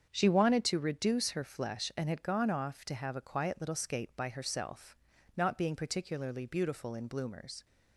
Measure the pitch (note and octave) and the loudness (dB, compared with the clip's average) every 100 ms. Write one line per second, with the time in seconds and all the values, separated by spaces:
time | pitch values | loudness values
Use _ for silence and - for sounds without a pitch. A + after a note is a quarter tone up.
0 | _ - G3+ F3+ A3 B3 - E3+ D3+ D3 | _ 4 6 8 8 6 4 0 0 2
1 | G#3+ A#3+ - D#3 C3+ - A#2 A2+ - - | 2 2 0 -2 -6 -4 -4 -2 -6 -2
2 | D#3 D#3+ - G3+ A#3 D#3 C3+ C3+ - B2+ | -2 -2 -2 0 2 0 -2 -8 -8 -4
3 | C3+ C3 - C#3+ E3 - D#3 D#3+ - B2+ | -4 -6 -4 -2 -2 -2 -4 -4 -2 -4
4 | A#2 - B2+ B2+ - B2+ E2 - - - | -4 -6 -6 -6 -4 -4 -6 -10 -18 -20
5 | _ _ - - F3+ - E3 D#3 D3+ F#3 | _ _ -12 0 0 2 -2 -2 -4 -4
6 | - D3+ C3 B2+ B2 E3+ E3+ C#3+ A#2+ A#2 | -4 -4 -4 -4 -4 0 0 -2 -6 -6
7 | A#2 C3+ B2+ F#2+ B2 - _ _ _ | -4 -4 -4 -6 -12 -14 _ _ _